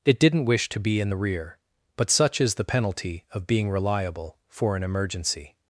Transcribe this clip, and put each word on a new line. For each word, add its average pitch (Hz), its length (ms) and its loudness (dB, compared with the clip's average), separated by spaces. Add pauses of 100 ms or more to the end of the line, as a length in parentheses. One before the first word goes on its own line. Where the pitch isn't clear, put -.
It 135 160 4
didn't 156 260 4
wish 117 240 2
to - 100 -4
be 104 200 0
in 101 120 0
the 98 80 -2
rear; 92 420 -4 (380)
but 120 120 0
such - 320 2
is 120 140 2
the - 80 -4
penalty 98 680 -4
of 95 160 -8
being 110 200 2
reliable 95 760 -2
for 104 300 -2
an 92 60 -2
emergency. 92 760 -4 (140)